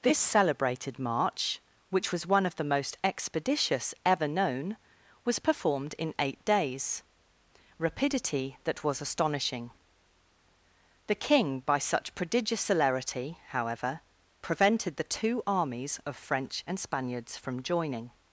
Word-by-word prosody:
This 270 +5 +6
celebrated 135 - +3
march, 120 -3 0 0.3
which 190 -1 +1
was 175 -1 -2
one 195 0 +5
of 175 - -6
the 160 - -2
most 140 -2 0
expeditious 195 - +1
ever 180 -4 +4
known, 180 - -1 0.5
was 240 -1 +3
performed 150 - 0
in 160 -1 -3
eight 140 -2 -1
days; 145 -11 +1 0.7
rapidity 165 - -1
that - - -3
was 145 -3 0
astonishing. 145 -5 -1 1.4
The 210 - +2
King, 210 - +3
by 145 +3 +3
such 140 - -1
prodigious 220 +4 0
celerity, 135 -4 +1
however, 120 +6 -3 0.4
prevented 195 0 +3
the - - -2
two 225 +1 0
armies 150 -9 -1
of 145 -2 -6
French 135 -1 -3
and 185 +2 -4
Spaniards 125 -6 -4
from 130 -1 -6
joining. 135 -7 -2
150 Hz, 125 wpm, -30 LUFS, 130-195 Hz, 1.4 s, This